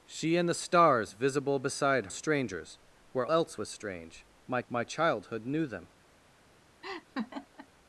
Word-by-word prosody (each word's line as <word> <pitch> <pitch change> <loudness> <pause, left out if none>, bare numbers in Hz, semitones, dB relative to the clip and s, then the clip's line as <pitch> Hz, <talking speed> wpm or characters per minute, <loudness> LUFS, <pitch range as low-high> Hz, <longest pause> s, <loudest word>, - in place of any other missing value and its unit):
She 160 +2 -1
and 175 0 +3
the - - +3
stars, 160 - +5
visible 140 +4 0
beside 135 -4 +1
strangers 140 - -3 0.3
where 125 -1 -1
else 160 -7 +2
was 105 - -7
strange: 85 -6 -11 0.2
my - - -1
my - - -2
childhood 115 -1 -1
knew 155 +5 -1
them. - - -11
135 Hz, 120 wpm, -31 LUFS, 110-155 Hz, 0.3 s, stars